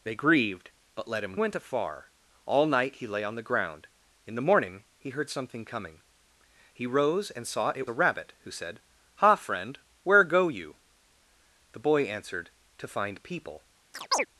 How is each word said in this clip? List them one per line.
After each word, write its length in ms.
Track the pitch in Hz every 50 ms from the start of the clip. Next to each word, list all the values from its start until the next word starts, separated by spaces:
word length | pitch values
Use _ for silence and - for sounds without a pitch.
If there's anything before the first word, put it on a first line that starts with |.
| _
They 120 | 110 113
grieved, 560 | 104 139 151 165 143 117 104 92 90 _ - _ _ _ _ _
but 120 | - -
let 160 | 117 113 107 101
him 120 | 95 95
went 200 | 196 220 214 190
afar. 560 | 170 - - - 117 98 82 73 67 - _ _ _ _ _ _ _ _
All 220 | - 110 139 151
night 300 | 156 143 123 127 135 -
he 100 | - 127
lay 160 | 110 101 104 104
on 120 | 104 113
the 80 | 117 113
ground. 440 | - 123 113 95 82 78 76 - - _ _ _ _ _ _ _
In 100 | - 110
the 60 | 120
morning 440 | 131 165 202 185 117 92 92 101 _ _ _
he 140 | _ _ 139
heard 180 | 127 143 151 139
something 360 | - 143 131 - - 117 110
coming. 360 | - 117 113 85 82 78 78 _ _ _ _ _ _ _ _ _ _ _ _ _ _ _
He 140 | - 123
rose 440 | 123 123 143 143 147 165 196 202 -
and 160 | - 120 117
saw 260 | - - 120 107 135 -
it 160 | 131 131 120
a 60 | 117
Rabbit, 400 | 131 175 131 - - 80 - _ _
who 80 | _ 92
said," 300 | - - 87 85 - - _ _ _ _ _ _ _
Ha, 200 | - 202 214 202
friend, 420 | - - - 101 90 92 113 139 - _ _ _ _ _
where 200 | 175 202 202 190
go 240 | 156 160 180 190 165
you?" 280 | 131 95 80 76 73 _ _ _ _ _ _ _ _ _ _ _ _ _ _ _ _ _ _ _
The 80 | - 113
boy 240 | 110 151 151 143 135
answered," 460 | 110 107 104 - - 98 87 85 - _ _ _ _ _ -
To 100 | - 107
find 340 | - 117 101 101 98 -
people." 440 | _ - 175 156 _ - 76 80 _ _ _ _ _ _ - - - - - 311 247 _ _